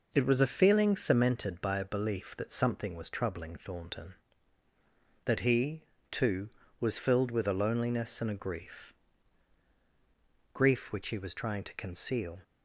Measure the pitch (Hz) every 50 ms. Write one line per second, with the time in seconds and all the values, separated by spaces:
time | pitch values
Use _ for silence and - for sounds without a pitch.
0 | _ _ - 143 131 135 135 127 135 - - - 185 196 208 214 208 208 202 -
1 | - - 135 120 123 123 123 - - 98 87 - - 98 98 98 98 - - 101
2 | 104 110 101 92 - - - - - - - - 131 123 107 - - 95 87 85
3 | 82 - - - 120 110 87 87 82 80 82 - - - 90 87 82 82 - -
4 | 82 87 92 _ _ _ _ _ _ _ _ _ _ _ _ _ _ _ _ _
5 | _ _ _ _ _ - 113 - 92 123 120 117 127 147 160 156 _ _ _ _
6 | _ _ - - 135 117 92 92 101 107 _ - - _ _ _ 120 113 - -
7 | - 131 127 127 131 120 117 117 101 101 95 95 101 110 117 120 120 120 120 117
8 | 113 - - - 120 110 104 98 - 95 87 82 - - - - - - _ _
9 | _ _ _ _ _ _ _ _ _ _ _ _ _ _ _ _ _ _ _ _
10 | _ _ _ _ _ _ _ _ _ _ _ - 135 135 131 - - - - 98
11 | - - 117 101 95 90 - - - 110 104 101 92 - - - - 95 90 -
12 | - - 131 120 95 85 85 92 - _ _ _